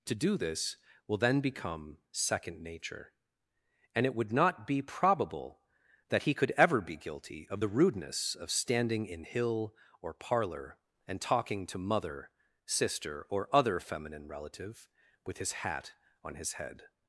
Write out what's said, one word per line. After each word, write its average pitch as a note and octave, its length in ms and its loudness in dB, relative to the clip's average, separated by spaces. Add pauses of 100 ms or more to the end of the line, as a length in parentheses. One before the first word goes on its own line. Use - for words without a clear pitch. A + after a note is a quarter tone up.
To A#2 100 -2
do F3 220 2
this D#2+ 400 -2 (300)
will G#2 100 2
then B2 240 8
become D#2+ 580 -4 (120)
second F2 500 -2
nature, - 520 -10 (800)
and A#2 120 4
it C3 100 0
would A2 160 0
not C3+ 340 4
be C#3 160 0
probable F#2+ 800 0 (500)
that G#2 140 4
he D3 100 4
could - 180 2
ever D3+ 300 8
be E2 140 -8
guilty D2+ 540 -10
of G2+ 120 -4
the G#2+ 100 0
rudeness G#2+ 640 2
of - 160 -10
standing A2+ 560 0
in E2 180 -10
hill A2+ 520 -2 (260)
or E2 120 -6
parlor E2+ 680 -2 (280)
and F#2+ 140 -6
talking A2 460 0
to - 120 -8
mother, F2+ 520 -2 (340)
sister - 640 -2
or G2 240 -2
other A#2+ 280 4
feminine D2+ 480 -10
relative D2+ 600 -10 (360)
with - 140 -8
his - 140 -4
hat D#2 400 -4 (300)
on D2+ 120 -10
his D#2+ 180 -8
head. - 320 -10 (240)